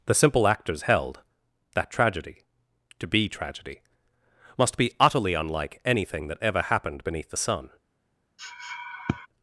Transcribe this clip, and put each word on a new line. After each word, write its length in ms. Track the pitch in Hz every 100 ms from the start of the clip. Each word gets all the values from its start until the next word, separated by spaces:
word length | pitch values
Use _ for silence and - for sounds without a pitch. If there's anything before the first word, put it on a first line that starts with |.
| -
The 60 |
simple 320 | 107 151 135 101
actors 360 | 107 - 78
held, 360 | - 101 65 - _ _ _ _ _
that 160 | - 85
tragedy, 460 | - 117 87 - - _ _ _ _ _ -
to 60 |
be 240 | 87 107 104
tragedy, 520 | - 73 - - - _ _ _ _ _ _ - -
must 200 | 123 -
be 160 | 120 -
utterly 340 | 147 143 98
unlike 460 | 82 78 78 76 -
anything 440 | 127 117 90 80 73
that 100 | 82
ever 220 | 110 95
happened 400 | - 110 - 71
beneath 280 | - 80 -
the 60 |
sun. 360 | - - 82 67 _ _ _ _ _ _ _ - - - - - - - - - _